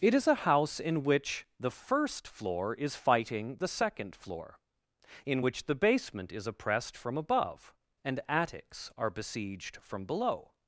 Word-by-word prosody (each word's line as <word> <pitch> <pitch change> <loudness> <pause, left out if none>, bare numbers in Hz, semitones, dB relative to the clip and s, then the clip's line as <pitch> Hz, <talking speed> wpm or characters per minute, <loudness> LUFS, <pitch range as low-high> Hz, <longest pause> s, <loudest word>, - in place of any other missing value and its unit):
It 220 +6 +7
is 275 +2 +4
a 285 - +5
house 145 +1 +5
in 160 -2 0
which 140 0 +2
the 125 - 0
first 270 - -1
floor 90 -1 -3
is 145 -2 -3
fighting 115 +1 +2
the 185 - -1
second 140 - -2
floor, - - -11 0.7
in 130 -2 +2
which 125 -1 0
the 150 - +2
basement 170 - +2
is 110 0 -8
oppressed 105 -1 -1
from 120 +4 -5
above 235 +11 0 0.3
and 135 0 -2
attics 165 +3 -2
are - - 0
besieged 100 -3 -7
from 100 -2 -8
below. - - -2
140 Hz, 155 wpm, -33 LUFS, 110-170 Hz, 0.7 s, It